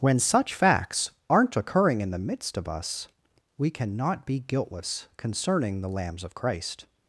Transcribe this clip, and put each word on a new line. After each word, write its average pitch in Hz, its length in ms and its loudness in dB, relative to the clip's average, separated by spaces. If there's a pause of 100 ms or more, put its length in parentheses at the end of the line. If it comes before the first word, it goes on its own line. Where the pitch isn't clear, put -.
When 135 160 6
such - 380 2
facts - 580 2 (180)
aren't 226 280 4
occurring 170 420 2
in 98 100 -2
the 90 80 -4
midst 123 380 -6
of 92 140 -4
us, - 400 -8 (480)
we 147 120 0
cannot 127 560 -2
be 135 140 -2
guiltless - 800 -4
concerning 113 640 0
the 95 80 -4
lambs 87 340 -4
of 85 100 -10
Christ. - 520 -4 (220)